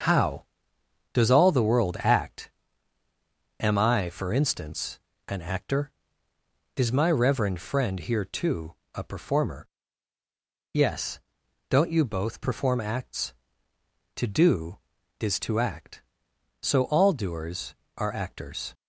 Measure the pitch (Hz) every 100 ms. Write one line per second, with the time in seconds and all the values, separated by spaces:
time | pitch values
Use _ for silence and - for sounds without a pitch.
0 | - 165 85 71 _ _ _ _ _ _
1 | _ - 113 131 185 139 110 120 92 90
2 | 110 117 76 - - _ _ _ _ _
3 | _ _ _ _ _ _ 107 101 110 117
4 | 90 - 92 117 151 - 76 - - -
5 | _ _ - 98 85 95 - 139 147 _
6 | _ _ _ _ _ _ _ - 120 131
7 | 165 135 123 135 104 90 - 139 117 92
8 | 82 113 98 - 175 92 80 - _ -
9 | - 98 - 143 123 71 - _ _ _
10 | _ _ _ _ _ _ _ 147 127 80
11 | - - _ _ _ _ _ 135 160 165
12 | 123 95 107 - - - 131 123 107 120
13 | - - - _ _ _ _ _ _ _
14 | _ - 113 101 170 95 82 92 _ _
15 | _ _ 107 - - 110 120 80 - -
16 | _ _ _ _ _ _ - 135 127 151
17 | 196 139 98 82 80 87 - - _ -
18 | 107 107 92 - 73 71 - -